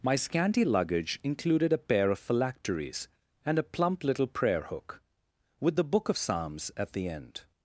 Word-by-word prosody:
My 130 Hz, +1 st, +3 dB
scanty 185 Hz, -, +2 dB
luggage 85 Hz, -3 st, +1 dB
included 160 Hz, +3 st, +2 dB
a 160 Hz, -, +5 dB
pair 100 Hz, -8 st, +2 dB
of 100 Hz, -, +1 dB
phylacteries 120 Hz, -, -2 dB, 0.4 s
and 155 Hz, +1 st, +2 dB
a -, -, +1 dB
plump 175 Hz, +2 st, -1 dB
little 135 Hz, -1 st, +2 dB
prayer -, -, 0 dB
hook, -, -, -11 dB, 0.6 s
with 170 Hz, +4 st, +1 dB
the 180 Hz, -, +4 dB
Book 210 Hz, +9 st, +1 dB
of 210 Hz, -, +2 dB
Psalms 80 Hz, -1 st, -3 dB
at 100 Hz, -, -5 dB
the 95 Hz, -2 st, -4 dB
end. 75 Hz, -7 st, -10 dB
135 Hz, 175 wpm, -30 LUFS, -, 0.6 s, a